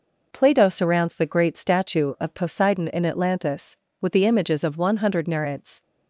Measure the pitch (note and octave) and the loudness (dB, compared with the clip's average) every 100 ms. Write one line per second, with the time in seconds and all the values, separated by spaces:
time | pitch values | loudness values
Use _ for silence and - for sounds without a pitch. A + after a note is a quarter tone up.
0 | _ _ _ - C4+ C4+ G3 - E3+ E3+ | _ _ _ 2 4 6 4 4 0 2
1 | E3+ - D#3 E3+ E3+ - - F3+ F#3+ E3 | 0 -2 -2 2 0 0 0 0 0 0
2 | C#3+ - D#3 - E3+ - G3+ F#3 E3 F3 | -2 -4 -10 -6 -6 0 0 0 -4 -2
3 | E3+ - F3+ F#3 D3+ C#3 - - _ _ | -2 -2 -2 -2 -4 -6 -10 -18 _ _
4 | F#3 F#3+ G3+ A#3 E3 D#3 D#3+ D#3 F3+ G#3+ | 0 2 4 2 0 0 -2 -2 -2 0
5 | G#3 F#3 E3 D#3+ D3 C#3 - - _ _ | 0 -2 -2 -4 -4 -8 -12 -20 _ _